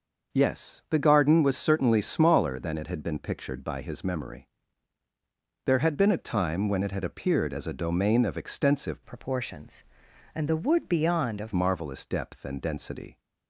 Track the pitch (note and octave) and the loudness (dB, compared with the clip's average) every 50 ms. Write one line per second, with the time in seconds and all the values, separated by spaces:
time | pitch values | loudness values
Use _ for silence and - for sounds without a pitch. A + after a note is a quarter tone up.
0 | _ _ _ _ _ _ _ C3+ C3+ F#2+ - - - - - - _ _ E3 D3+ | _ _ _ _ _ _ _ 2 2 2 0 -6 -14 -18 -18 -20 _ _ -2 2
1 | C3+ D3+ D3 D3 C#3+ C3+ D#3 E3 D3 C#3 B2+ - - - D#3 D#3 C#3 A#2+ A2+ G#2+ | 4 6 6 6 6 6 6 6 6 4 0 0 2 2 2 4 4 4 4 2
2 | G2 - - - D3+ E3 E3+ B2+ E2+ C#2+ C2 C2 C2+ E2+ D#2 D#2+ C#2+ D2+ F2+ D#2 | 2 0 2 4 4 6 6 4 2 0 -2 -4 -4 -4 -4 -4 -4 -4 -6 -6
3 | D2 E2 D#2 C#2+ - - F2+ - - - C2 C2 C2 - C#2+ C#2 C2 D#2 D2+ - | -4 -4 -4 -4 -4 -6 -6 -6 -6 -8 -8 -6 -6 -6 -6 -6 -6 -6 -8 -4
4 | - F#2 F2+ E2 C2 A1+ A#1+ C2 - _ _ _ _ _ _ _ _ _ _ _ | -2 -2 -2 -2 -4 -8 -12 -14 -18 _ _ _ _ _ _ _ _ _ _ _
5 | _ _ _ _ _ _ _ _ _ _ _ _ _ - C3 B2+ C#3+ E3 D3 C#3+ | _ _ _ _ _ _ _ _ _ _ _ _ _ 2 2 4 2 0 2 2
6 | G3 G#3 G3 A#2+ _ - - G#2+ F2+ D#2+ D#2+ F2+ G#2+ G2+ G2+ F#2 G2+ G2 F#2+ G2 | 2 2 2 0 _ -2 -2 0 0 0 0 0 0 0 0 0 0 -2 -2 -4
7 | E2+ E2+ _ - - F3+ F3 A#2+ E2 D2 C2+ C#2+ C#2 E2 C#2+ C2+ E2+ E2 E2+ F2 | -4 -4 _ -4 -2 0 0 2 0 0 -4 -4 -6 -6 -6 -4 -2 -2 0 2
8 | G2 G#2 A2 A#2+ A#2+ F#2 D2+ - - - - - - C#3 C#3+ - - - D2+ - | 2 4 4 4 2 2 -2 -6 -8 -8 -6 0 0 0 0 0 -2 -8 -8 -8
9 | _ - - - - C#3 C3 B2+ A#2 - F#2 D2 D2+ - - - - _ _ _ | _ -18 -16 -12 -6 -6 -6 -4 -6 -8 -12 -14 -14 -16 -16 -18 -18 _ _ _
10 | _ _ _ - - - _ E3+ D3+ C#3+ D#3+ D#3+ F3 C4 E4 E4+ B3+ - F3+ D#3+ | _ _ _ -20 -20 -12 _ -6 -2 -2 -2 -2 0 0 0 0 0 0 0 2
11 | D3+ E3+ F3 E3 C#3 A#2+ G#2+ G2+ G#2+ A2+ - F2+ F2+ F#2 F#2 E2 E2 C#2+ C2 - | 2 2 2 0 0 -2 -2 -6 -6 -2 0 2 2 2 2 0 -2 -8 -8 -10
12 | - _ F#2 E2 C2+ _ - - - C#2+ C#2 C2+ - E2 D2+ D2 - - C#2 - | -6 _ -2 -2 -2 _ -12 -12 -8 -8 -8 -4 -4 -4 -4 -4 -8 -10 -10 -10
13 | G1+ G#1 - _ _ _ _ _ _ | -10 -14 -18 _ _ _ _ _ _